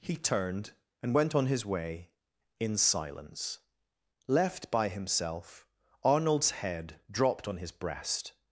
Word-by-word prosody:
He 175 - -3
turned, 95 - -1 0.3
and 120 +2 0
went 150 +1 +4
on 135 -2 +4
his 130 -6 0
way 85 -3 -5 0.5
in 110 -2 -2
silence. 75 -6 +2 0.7
Left 180 +7 +2
by 110 -2 +2
himself, 90 -4 -3 0.3
Arnold's 150 +2 +5
head 80 -4 -6
dropped 125 +1 +1
on 100 -3 -4
his 90 -2 -9
breast. - - -4
105 Hz, 125 wpm, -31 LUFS, 85-135 Hz, 0.7 s, Arnold's